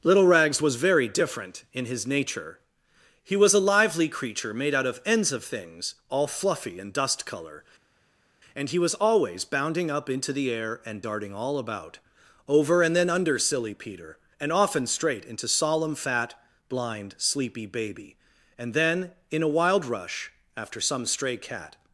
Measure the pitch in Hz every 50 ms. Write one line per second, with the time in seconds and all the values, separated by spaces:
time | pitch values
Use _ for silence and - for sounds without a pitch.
0 | - 160 190 196 190 180 175 165 156 151 139 - 151 147 123 117 147 190 185 151
1 | 127 104 98 - 170 - - 117 98 92 - - - _ _ 131 123 117 127 117
2 | 104 123 139 143 135 - - 107 78 78 85 _ _ _ _ _ _ _ _ _
3 | _ _ _ _ _ - 190 202 202 202 202 208 190 202 202 202 220 202 156 165
4 | 165 156 - - 139 117 104 - - 110 107 120 139 147 139 135 131 127 117 -
5 | - 208 226 226 202 - 139 113 - - 147 107 90 82 82 85 - - - _
6 | _ _ 127 139 147 143 - - - 196 165 - - 113 87 90 98 101 101 143
7 | 135 131 - - - - - 92 82 80 76 76 _ _ _ _ _ _ _ _
8 | _ _ _ _ _ _ _ _ _ - _ 139 143 139 160 180 175 165 - -
9 | 202 220 226 202 147 98 87 92 - _ - 139 139 160 160 175 180 156 143 147
10 | - - 131 135 131 - 135 143 139 127 117 113 113 110 113 - - 117 107 101
11 | 104 113 107 107 104 98 98 101 120 135 147 139 120 110 107 95 80 82 - -
12 | _ _ _ _ _ _ _ _ _ - 143 151 147 139 175 175 170 165 165 175
13 | 175 175 170 185 185 160 139 110 - - 147 127 117 110 98 _ - 113 95 85
14 | 82 80 80 _ _ _ _ _ 147 147 165 190 208 - - 151 127 117 - -
15 | 156 160 127 101 - - 113 - - 113 - - 160 151 160 160 160 156 151 -
16 | - 139 127 120 117 120 - _ _ _ _ _ _ _ 131 127 123 117 110 107
17 | 101 101 - - - - - 143 131 117 - 117 110 98 - 120 113 107 98 -
18 | - - _ _ _ _ _ _ _ _ _ - 120 120 107 151 160 165 170 185
19 | 185 175 - _ _ _ 156 156 160 156 147 165 170 180 190 202 156 123 117 98
20 | 87 85 - - - - _ _ _ _ _ - 110 - - 113 - - 147 127
21 | 117 - - - 139 131 123 104 - - 127 98 78 76 - _ _ _